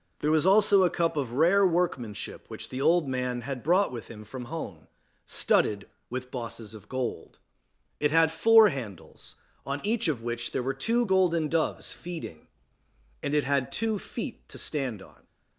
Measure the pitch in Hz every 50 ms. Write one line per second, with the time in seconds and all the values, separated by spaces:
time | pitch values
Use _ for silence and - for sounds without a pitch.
0 | _ _ _ _ - 151 160 160 143 185 196 220 208 - 202 196 185 175 - -
1 | 170 165 170 156 131 113 120 131 160 175 196 202 202 180 160 175 180 170 - 131
2 | 120 107 101 - - 110 92 82 _ _ 113 104 - - 127 131 135 156 175 175
3 | 156 135 131 127 127 127 123 123 110 135 135 127 107 156 175 190 202 156 127 117
4 | - - 117 104 107 - - 127 123 120 156 165 135 104 87 78 - _ _ _
5 | _ _ _ _ _ - - - - - 214 190 151 117 104 101 101 _ _ _
6 | _ _ 123 127 - - - 123 117 113 - - 113 104 107 107 92 _ 131 131
7 | 127 113 92 82 - - _ _ _ _ _ _ _ _ _ _ _ _ _ _
8 | 147 143 147 165 160 151 - - - 226 226 220 220 190 135 139 117 104 95 80
9 | 80 76 78 - - - - _ _ _ _ _ _ 139 139 147 - 208 233 -
10 | - 175 139 113 113 120 120 117 - - - 135 120 131 135 - - - 233 240
11 | 240 165 190 190 185 170 165 165 156 147 156 165 147 110 - - - - - -
12 | - 180 175 160 120 98 80 - - _ _ _ _ _ _ _ _ _ _ _
13 | _ _ _ _ - 143 143 147 127 131 143 139 127 127 - - 226 226 220 196
14 | - - - 247 185 123 - _ _ - - - - - - 147 139 127 113 95
15 | 92 76 73 - _ _ _ _ _ _ _